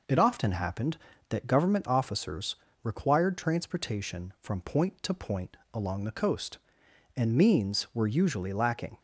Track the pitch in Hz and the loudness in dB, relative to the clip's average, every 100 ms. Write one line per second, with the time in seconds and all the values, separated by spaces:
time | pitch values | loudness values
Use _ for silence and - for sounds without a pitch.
0 | - 143 226 - 107 87 87 - 135 - | 2 4 4 4 -2 0 -2 -2 -4 -4
1 | - - _ - - 135 180 202 151 131 | -12 -20 _ -6 2 2 4 0 2 0
2 | - 101 - 82 - - _ _ 117 - | 0 -6 -6 -6 -8 -10 _ _ -6 -4
3 | 131 151 180 180 - 165 - 175 - 104 | 2 2 2 0 -2 -2 -2 -6 -4 -4
4 | - 87 90 - - 98 - 143 185 - | -4 -8 -10 -12 -6 -6 0 0 0 -4
5 | - 180 - 98 90 - _ 113 98 98 | -6 -6 -4 -4 -6 -14 _ -4 -4 -2
6 | 104 - 208 139 - - _ _ _ _ | -4 -2 0 0 -6 -14 _ _ _ _
7 | _ - 113 117 220 170 98 101 - 117 | _ -2 2 6 6 6 2 -4 -4 -2
8 | 107 131 190 104 92 98 120 120 - 110 | 0 2 0 0 -4 0 0 -2 -8 -12